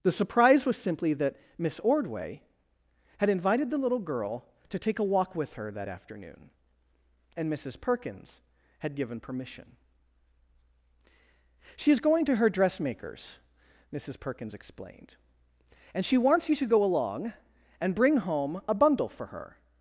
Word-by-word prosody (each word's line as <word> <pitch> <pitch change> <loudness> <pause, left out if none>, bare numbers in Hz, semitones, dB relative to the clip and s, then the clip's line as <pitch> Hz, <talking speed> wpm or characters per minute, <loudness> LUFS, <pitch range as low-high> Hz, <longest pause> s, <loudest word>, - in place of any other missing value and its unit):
The 185 - +4
surprise 240 - +6
was 250 -4 +1
simply 165 -3 -1
that 140 -2 -1 0.2
Miss 165 -2 -3
Ordway 285 +7 -1 0.8
had 205 0 +3
invited 205 +9 +2
the 300 - -2
little 250 -2 0
girl 125 - -5 0.2
to 190 - -5
take 220 +2 -2
a - - +1
walk 190 -2 +1
with 155 -4 -4
her 105 -1 -9
that 100 -1 -9
afternoon, 100 0 -15 0.9
and 160 -1 -3
Missus 135 -4 -6
Perkins 245 - -5 0.4
had 150 -2 -6
given 125 -5 -5
permission." 130 +2 -11 2.0
She 295 - +2
is 290 - +7
going 315 +4 +3
to 275 -3 +3
her 225 0 +5
dressmaker's," 185 - -2 0.5
Missus - - -8
Perkins 110 -3 -9
explained," 105 - -16 0.8
and 190 +1 -1
she 260 - +5
wants 320 +7 +4
you 305 - +4
to 275 -2 -2
go 225 -3 +5
along 200 +4 -1 0.5
and 185 +3 0
bring 265 +8 +5
home 160 - -3
a 215 - +2
bundle 290 +4 +4
for - - -11
her." - - -14
190 Hz, 150 wpm, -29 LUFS, -, 2.0 s, is